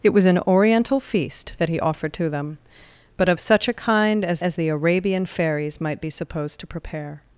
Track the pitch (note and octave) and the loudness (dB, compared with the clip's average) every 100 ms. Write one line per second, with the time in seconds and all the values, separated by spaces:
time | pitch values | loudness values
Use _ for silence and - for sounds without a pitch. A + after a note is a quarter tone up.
0 | G#3+ G3+ F#3 F3+ - F#3 G#3+ A3+ A#3 C4+ | 4 6 6 4 4 4 6 4 2 -2
1 | - G3 C3+ - - - E3 E3 D#3+ D#3 | 0 -2 -2 -8 -14 -4 -2 0 -2 -2
2 | D#3 - E3 D3 D3 D3+ _ - - - | -6 -4 -4 -2 -6 -10 _ -20 -20 -20
3 | _ - F#3 F3 - G#3+ - A3+ - G#3+ | _ 0 0 0 2 2 2 -4 0 2
4 | G#3+ G#3+ F3+ E3+ F3+ E3+ D#3+ D3+ E3 F3+ | 2 0 0 -2 -2 -2 -2 0 2 2
5 | F#3+ F#3 F#3 - D#3+ D3+ D3+ - D#3 D3 | 0 -2 -2 -2 -2 -2 -4 -6 -6 -4
6 | D#3+ - D#3+ D#3+ D3 - E3 D#3+ - D#3 | -6 -8 -6 -6 -8 -10 -12 -12 -10 -10
7 | D3 D3 _ | -10 -14 _